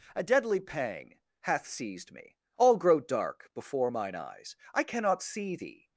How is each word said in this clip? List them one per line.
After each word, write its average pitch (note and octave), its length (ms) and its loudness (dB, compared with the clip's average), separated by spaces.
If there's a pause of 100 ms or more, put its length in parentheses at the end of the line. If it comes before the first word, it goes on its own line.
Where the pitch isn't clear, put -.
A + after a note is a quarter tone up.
(140)
a - 80 -4
deadly A3 360 2
pang A#2 560 -6 (260)
hath D#3 240 -2
seized G2 460 -10
me. - 240 -20 (220)
All B3 200 8
grow E3+ 220 6
dark G#2+ 560 -4
before B2 340 -2
mine G#2 280 -4
eyes. G#1+ 400 -12 (180)
I C#4+ 100 0
cannot G#3+ 380 0
see G3 340 -8
thee. D#2+ 320 -14 (100)